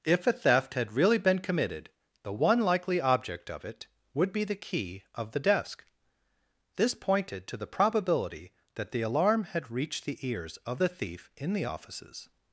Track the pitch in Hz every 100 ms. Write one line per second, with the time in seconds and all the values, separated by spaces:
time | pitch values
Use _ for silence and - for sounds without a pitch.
0 | 156 180 - 226 143 123 - 127 113 110
1 | 185 233 185 190 190 175 101 80 - _
2 | _ _ 104 107 160 240 208 180 180 180
3 | 135 127 - 87 - 78 95 - - _
4 | _ 135 185 208 208 196 - - 92 95
5 | _ - 110 139 185 190 - - _ _
6 | _ _ _ _ _ _ _ - 240 -
7 | - 196 190 95 92 110 107 - 208 220
8 | 180 151 90 78 90 _ _ - 107 120
9 | 110 131 190 226 190 170 127 120 147 -
10 | - 139 131 104 82 - - 127 180 -
11 | 95 87 - - 151 208 131 78 - -
12 | - - - _ _